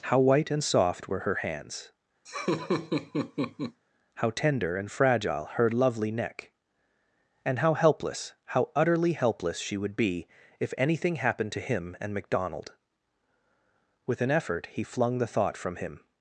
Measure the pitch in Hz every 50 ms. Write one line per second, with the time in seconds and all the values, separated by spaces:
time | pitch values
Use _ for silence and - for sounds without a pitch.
0 | - - 123 135 131 131 135 147 - - 151 151 143 - - 123 95 90 85 -
1 | - - 95 90 - 104 92 - - 95 78 73 69 73 - - - - _ _
2 | _ _ _ _ _ - - - - - 160 160 - - 185 160 160 - 165 143
3 | - - - 151 120 - _ - 131 117 - - 143 120 - _ _ _ _ _
4 | _ _ _ - - 113 - - - 151 143 123 95 82 87 95 98 104 - -
5 | 139 131 123 110 104 87 76 73 78 - - - 117 113 113 120 131 131 117 113
6 | 107 110 110 120 107 - - - - _ _ _ _ _ _ _ _ _ _ _
7 | _ _ _ _ _ _ _ _ _ 139 131 120 147 165 156 - 165 160 143 -
8 | - 73 - - - - - _ _ - - 127 123 - _ 139 160 170 170 165
9 | 170 175 156 - 131 117 107 - - 85 82 - - - 104 98 101 101 104 -
10 | 117 98 87 87 - _ - - - - _ _ - - - - 127 151 165 156
11 | - 175 170 123 131 120 - - 104 107 - 101 - - 123 92 85 87 87 -
12 | - 104 104 101 - _ - 95 92 87 78 78 - - - _ _ _ _ _
13 | _ _ _ _ _ _ _ _ _ _ _ _ _ _ _ _ _ _ _ _
14 | _ - 123 - 123 127 143 160 - - 87 85 - - - - 104 - - 127
15 | 120 120 127 123 120 104 - 117 101 85 - - - 92 90 - 95 80 76 -
16 | _ _ _ _